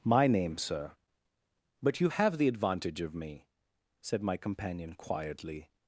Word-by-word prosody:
"My 120 +4 +7
name, 95 - +3
sir; - - -3 0.9
but 140 +4 +2
you 180 - +6
have 205 -1 +3
the 145 - +5
advantage 95 -9 0
of 85 -1 -5
me," 75 -3 -10 0.5
said 110 -3 -2
my 95 -3 0
companion 90 -5 -6
quietly. 75 0 -7
95 Hz, 145 wpm, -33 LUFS, 80-120 Hz, 0.9 s, My